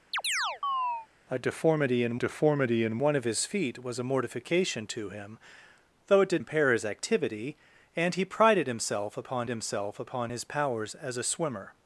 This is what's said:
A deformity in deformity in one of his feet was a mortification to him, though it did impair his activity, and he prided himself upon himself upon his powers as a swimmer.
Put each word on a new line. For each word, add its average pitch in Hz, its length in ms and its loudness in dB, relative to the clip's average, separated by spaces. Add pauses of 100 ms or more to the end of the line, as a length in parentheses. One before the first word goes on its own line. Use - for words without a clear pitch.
(1300)
A 127 80 -2
deformity 135 640 2
in 117 140 -2
deformity 123 680 2
in 110 140 -2
one 147 180 2
of 123 80 0
his 110 200 0
feet 127 380 -4
was 123 160 -6
a 123 60 -4
mortification 127 840 -2
to 104 220 -8
him, 104 280 -12 (680)
though 196 160 8
it 190 60 4
did 165 140 2
impair 143 360 4
his 110 140 2
activity, 117 720 -2 (380)
and 175 200 0
he 185 100 0
prided 202 420 4
himself 110 500 -4
upon 123 320 -4
himself 107 500 -4
upon 120 300 -4
his 117 160 -6
powers 123 500 -2
as 127 220 -6
a 120 60 -4
swimmer. 120 500 -4 (140)